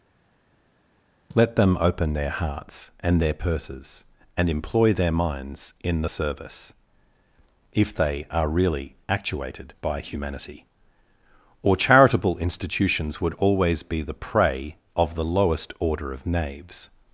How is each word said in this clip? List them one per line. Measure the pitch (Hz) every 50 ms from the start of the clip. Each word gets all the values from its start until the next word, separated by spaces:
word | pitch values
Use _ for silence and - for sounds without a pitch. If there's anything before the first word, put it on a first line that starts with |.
| _ _ _ _ _ _ _ _ _ _ _ _ _ _ _ _ _ _ _ _ _ _ _ _ _ _ -
Let | 113 117 113 -
them | - 104 95 92
open | - 85 90 87 - 85 78 76
their | 73 73 73
hearts, | - - 87 76 71 76 - - - - - - _ -
and | - 87 87 82
their | 82 78 76
purses, | - - 90 82 76 - - 69 65 67 - - - - _ _ _ _ _ _
and | - 87 85
employ | 78 76 76 - - 113 113 110 101
their | 92 90 85
minds | 80 85 87 82 71 67 67 69 69 - - - - _ -
in | 90 85 80
the | 78
service, | 78 - - 80 73 69 - - - - - - - - _ _ _ _ _ _ _ _ _ _ _ _ _ _ _ _ _ _ _
if | _ 107 104 - -
they | - 80 73 73 71 73 _
are | - 82 80 76
really | 78 87 92 90 78 69 67 65 - _ _ -
actuated | 98 101 - - - 71 67 65 - - 67 71 - _
by | - 78 73 73
humanity; | - - - 71 73 71 69 69 - - 73 - _ _ _ _ _ _ _ _ _ _ _ _ _ _ _ _ _ _ _ _
or | - 98 95
charitable | 92 - - 127 131 135 123 - 92 87 95 85 87
institutions | 85 90 - - - 85 - - 101 92 - - 78 76 76 -
would | 92 82 80
always | - 98 98 101 95 92 85 85 78
be | - _ 82 80
the | 73 71
prey | 76 - - - - 113 95 78 65 67 69 76 - _ _ _ _
of | 87 85 78 80
the | 82 80
lowest | 82 87 95 101 87 80 76 - - - _
order | - 82 78 71 71 69
of | 67 65 -
knaves." | 87 85 87 78 71 69 73 76 - - - - - _ _ _ _